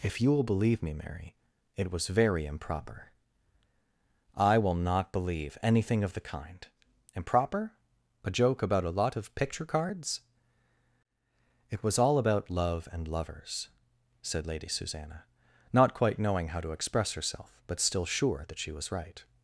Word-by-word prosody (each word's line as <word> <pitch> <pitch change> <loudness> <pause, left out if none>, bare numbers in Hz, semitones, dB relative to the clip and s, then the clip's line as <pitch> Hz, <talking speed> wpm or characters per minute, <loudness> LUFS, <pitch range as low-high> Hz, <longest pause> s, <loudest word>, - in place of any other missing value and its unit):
If 100 +1 -2
you 125 +4 +5
will 145 -1 +4
believe 110 +1 +2
me, 80 -2 -4
Mary, 75 - -12 0.4
it 100 -2 -3
was 85 -2 -1
very 95 -6 +3
improper." 75 +1 -9 1.2
"I 100 +2 +6
will 100 -5 +3
not 90 +2 0
believe 85 -6 -4
anything 115 -1 +3
of 100 - -2
the - - -9
kind. 90 +5 -12 0.5
Improper! 200 - +1 0.5
a 105 - -3
joke 125 +7 +3
about 100 -3 +2
a 85 +2 -4
lot 105 +6 +2
of 115 0 -8
picture 140 +3 -3
cards!" 160 -1 -2 1.5
"It 110 - -7
was 110 +1 +2
all 140 +4 +6
about 110 -6 +2
love 85 -2 -2
and 85 -2 -8
lovers," 80 0 -6 0.5
said 80 -8 -3
Lady 80 -1 -7
Susanna, 80 +1 -5 0.5
not 130 0 +8
quite 110 -4 +2
knowing 100 -6 0
how 85 +1 -6
to 80 0 -6
express 80 - 0
herself, - - -6
but - - -3
still - - +3
sure - - 0
that - - -12
she - - -4
was - - -7
right. - - -8
100 Hz, 155 wpm, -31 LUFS, 85-115 Hz, 1.5 s, not